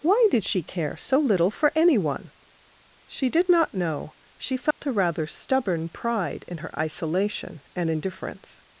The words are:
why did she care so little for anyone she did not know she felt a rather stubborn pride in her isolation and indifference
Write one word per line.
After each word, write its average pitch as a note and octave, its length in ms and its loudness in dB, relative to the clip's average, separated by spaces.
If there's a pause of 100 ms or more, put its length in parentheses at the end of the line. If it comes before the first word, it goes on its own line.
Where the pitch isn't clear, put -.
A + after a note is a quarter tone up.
why A4 300 4
did B3 120 2
she F3+ 200 -2
care D3+ 340 -4
so - 220 0
little G3+ 320 4
for - 240 0
anyone G3+ 560 2 (760)
she - 220 -2
did E4 200 2
not E4+ 240 4
know D#3 400 -2 (240)
she - 200 -4
felt - 300 -2
a C#4 40 0
rather F3 360 0
stubborn F3 640 -2
pride A3 580 -4
in E3+ 120 -6
her - 180 -8
isolation E3+ 840 -2 (140)
and F3 140 -2
indifference - 760 -6 (160)